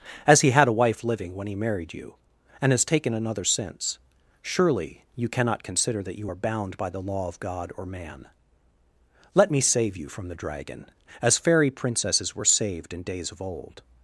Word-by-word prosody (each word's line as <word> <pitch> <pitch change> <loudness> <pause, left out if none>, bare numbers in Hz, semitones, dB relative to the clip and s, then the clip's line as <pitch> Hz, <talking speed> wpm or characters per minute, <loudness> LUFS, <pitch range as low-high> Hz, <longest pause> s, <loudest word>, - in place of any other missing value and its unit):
As 150 -1 +9
he 140 - +5
had 145 +1 +7
a 120 - +2
wife 115 0 +1
living 105 -6 -5
when 100 +1 -8
he 100 - -8
married 100 -6 -5
you, - - -15 0.5
and 135 - +3
has 125 - +4
taken 155 -7 0
another 110 -2 -5
since, - - -1 0.4
surely - - -1
you 120 -1 -4
cannot 120 -4 -1
consider 100 +4 0
that 90 -1 -11
you 105 -2 -9
are 90 - -8
bound 105 -1 -5
by 90 - -5
the 95 +1 -10
law 95 -1 -5
of 85 0 -12
God 90 -1 -8
or 95 - -11
man? 90 -4 -13 1.1
Let 195 -2 +5
me 140 - +2
save 120 -6 +3
you 75 -5 -11
from 90 - -12
the 85 - -11
dragon, 75 -4 -11 0.4
as - - +6
fairy 160 -4 +4
princesses 120 -8 -1
were 105 0 -9
saved 95 -6 +3
in 90 +1 -11
days 90 -4 -7
of - - -15
old. 95 -1 -12
105 Hz, 195 wpm, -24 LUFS, 90-120 Hz, 1.1 s, As